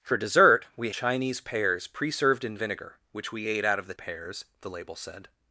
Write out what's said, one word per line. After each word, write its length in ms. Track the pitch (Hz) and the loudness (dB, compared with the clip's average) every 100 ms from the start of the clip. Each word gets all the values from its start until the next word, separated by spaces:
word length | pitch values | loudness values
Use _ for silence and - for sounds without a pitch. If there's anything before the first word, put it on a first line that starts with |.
For 160 | - 113 | 0 -2
dessert 480 | 107 165 185 117 - | 2 8 8 8 2
we 160 | - 117 | -6 -6
Chinese 520 | - 123 127 131 127 | -2 0 0 -2 -4
pears 440 | - 113 101 90 - | -4 0 2 0 -4
pre 240 | - 147 | -4 -4
served 320 | - 139 123 | 2 4 4
in 140 | 117 104 | -2 -4
vinegar, 400 | 110 98 - - _ | -4 -4 -8 -18 _
which 200 | 107 - | -10 -8
we 160 | 113 107 | -4 -2
ate 180 | 107 104 | 0 2
out 140 | 101 | 0
of 80 | 92 | -2
the 60 | 92 | -12
Pears," 480 | - 82 85 92 - _ | -10 -10 -10 -12 -16 _
the 80 | 98 | -10
label 260 | 87 85 | -10 -10
said. 340 | 82 - 90 95 _ _ | -12 -12 -14 -20 _ _